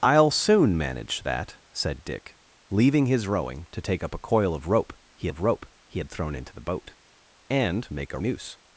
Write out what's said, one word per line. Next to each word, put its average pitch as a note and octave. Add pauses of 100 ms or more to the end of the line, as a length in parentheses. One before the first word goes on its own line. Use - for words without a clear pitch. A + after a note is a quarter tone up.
"I'll D3+
soon D3
manage B1+
that," B1+ (160)
said -
Dick, - (320)
leaving C3+
his A#2+
rowing D#2
to -
take F#2
up -
a -
coil G#2
of D2
rope G#2 (200)
he -
of D2
rope A2 (200)
he -
had C#2+
thrown D2+
into C2
the -
boat, - (540)
and A#2
make C#2
a C#2+
noose. - (180)